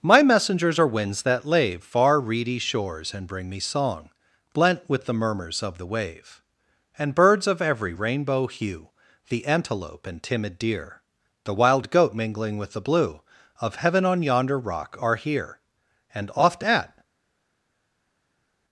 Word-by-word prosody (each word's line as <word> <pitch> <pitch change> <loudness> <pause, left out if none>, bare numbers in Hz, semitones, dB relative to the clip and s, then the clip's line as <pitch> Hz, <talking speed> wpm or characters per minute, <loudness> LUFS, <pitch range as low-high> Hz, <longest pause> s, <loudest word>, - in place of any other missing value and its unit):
My 240 - +9
messengers 185 - +4
are 145 -9 +4
winds 100 -1 -3
that 125 +2 0
lave 150 - +1
Far 140 +7 +4
reedy 120 0 -3
shores, 95 -8 -4
and 95 -3 -10
bring 95 -1 -9
me 95 +1 -10
song, 105 - -3 0.4
Blent 175 +2 +2
with 135 -1 -1
the 125 - -3
murmurs 105 -7 -3
of 100 -5 -7
the 90 - -12
wave. 110 -4 -7 0.6
And 145 -1 -3
birds 190 +5 +6
of 195 -3 0
every 110 - -1
rainbow 130 - -2
hue, 95 -9 -9 0.4
The 120 -1 -4
antelope, 130 - -3
and 85 -4 -12
timid 105 -7 -4
deer, 115 0 -5 0.4
The 105 - -5
wild 125 0 +4
goat 175 -8 +5
mingling 110 -1 -4
with 100 -1 -9
the - - -6
blue - - 0 0.4
Of - - -4
heaven 185 +2 +2
on 185 -2 +2
yonder 130 0 +1
rock, 105 -9 -7
are 115 -1 +1
here. 145 +4 -5 0.6
And 100 0 -7
oft 175 0 +4
at 230 +3 +1
120 Hz, 155 wpm, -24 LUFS, 100-150 Hz, 0.6 s, My